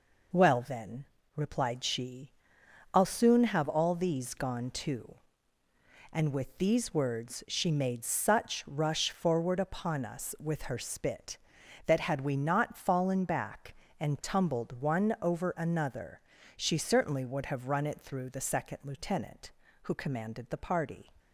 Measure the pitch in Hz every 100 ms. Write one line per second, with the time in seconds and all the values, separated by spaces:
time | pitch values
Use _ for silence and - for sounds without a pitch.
0 | _ _ _ 175 180 123 127 123 107 120
1 | 139 _ _ - 147 - 127 123 - -
2 | 127 127 143 _ _ _ - - - 185
3 | 185 - 233 240 233 196 143 151 170 175
4 | 180 135 123 - 131 120 123 - - 127
5 | - - _ _ _ _ _ _ _ -
6 | - 160 156 135 - - 190 240 - 156
7 | 131 117 120 - - - 180 147 127 120
8 | - - - 214 - - - 139 156 156
9 | - - 175 165 170 180 190 - 175 151
10 | 113 117 - - 151 151 - 120 - -
11 | 147 107 - - - - - - - 160
12 | - 147 139 139 147 190 - - - 180
13 | 185 190 180 156 104 - - - - -
14 | 147 139 - 190 180 123 117 120 147 165
15 | 214 220 175 170 180 - 165 170 143 120
16 | 80 - _ - - - - 165 - 254
17 | - 139 127 139 131 131 127 143 147 -
18 | - 135 127 131 - 135 - - 139 139
19 | - 190 - - - - - _ - 160
20 | - 123 110 113 120 151 - 180 135 90
21 | - - _